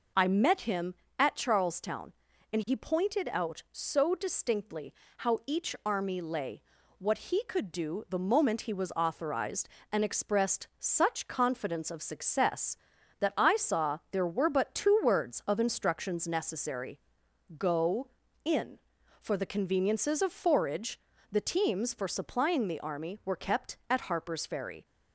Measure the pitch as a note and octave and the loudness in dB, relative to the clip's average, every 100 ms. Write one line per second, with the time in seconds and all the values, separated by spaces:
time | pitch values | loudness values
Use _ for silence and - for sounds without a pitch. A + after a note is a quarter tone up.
0 | _ - F#3+ G3 C4+ F#4+ - F3+ F3 - | _ 2 4 6 4 4 0 -2 -4 -8
1 | _ - D4 - - G#3 F3+ - - B2+ | _ 0 2 2 2 2 2 -2 -6 -8
2 | D2+ _ _ _ _ A3 G#3+ B3+ - D#4+ | -8 _ _ _ _ -4 0 -4 0 0
3 | G4+ G4+ E4 - E3 - - - - C#4+ | 2 0 -2 -2 -4 -6 -16 -12 -2 2
4 | D#4 F4 F#4 - - G#3+ - D#3+ C#3+ _ | 2 0 -2 -4 -2 -2 -2 -10 -10 _
5 | - - A#3+ A3+ - D#4+ - - G#3+ G3 | -20 -6 0 0 0 -4 -4 -6 -2 -2
6 | G3 F3+ E3 D#3+ C3 D#3+ _ _ _ _ | 0 -4 -4 -4 -4 -8 _ _ _ _
7 | F#3+ A3 - F#4 - F#4 G3 E3+ D#3 F#3 | -2 -2 0 -2 0 -4 -4 -4 -4 -4
8 | - F3+ F#3 C4 C#4 - - F#3+ F#3 - | -4 -2 4 4 4 0 -4 -4 -4 0
9 | E3 - D#3+ A#2 A2 - - - - G#3+ | -2 -2 -4 -2 -2 -4 -10 -14 -4 0
10 | G#3 - - G3+ G3 - - _ - - | 0 -2 0 2 2 -2 -8 _ -4 2
11 | F#4 - - - B3 B3+ F#3+ E3 E3 E3 | 2 0 -8 0 2 2 -4 -4 -6 -8
12 | - D3+ - - B3 - - - _ _ | -10 -8 -4 0 0 0 -8 -10 _ _
13 | _ _ G3 - C4 G#4+ - E3+ D#3 D3+ | _ _ -2 4 4 4 0 0 0 -2
14 | _ F#3+ F3 F3 D#4 B3 - - G4+ G#4+ | _ -2 0 2 2 2 0 2 4 6
15 | C#4+ F#3 A#2+ - - G#3 A#3 - F#3 E3 | 6 2 0 -6 -2 0 0 0 -2 -2
16 | - E3+ E3 E3 - D#3 D3+ B2+ B2 C#3+ | -4 -4 -2 -2 -4 -6 -6 -6 -8 -12
17 | _ _ _ _ _ D#3 F#3+ E3+ E3 G#3 | _ _ _ _ _ -2 0 2 2 0
18 | C4+ _ _ _ D4+ C#4+ C3+ - _ _ | -4 _ _ _ 0 0 0 -12 _ _
19 | _ _ - G3 F#3 G3+ F#3 F#3 F#3+ G#3+ | _ _ -2 -2 0 -2 2 2 2 2
20 | D4 D4+ F#4+ - F4 C4+ D3+ D#3+ A#3 - | 0 0 -2 0 4 4 2 -2 -6 -12
21 | _ _ _ G#3 - F4+ G4 F#3+ A#3+ - | _ _ _ -2 0 2 2 2 -2 -4
22 | F#3+ - - - D4+ E4 G3+ E3 D#3 D3 | -4 -4 -4 -2 0 2 0 -4 -6 -6
23 | D#3+ G#3 - F#3 - A3+ - - _ B3+ | -6 -8 -6 -6 0 -2 -2 -18 _ -4
24 | - E3+ - D#3+ - D3 G#2+ D#2+ _ _ | 0 -4 -2 -6 -4 -6 -6 -10 _ _
25 | _ | _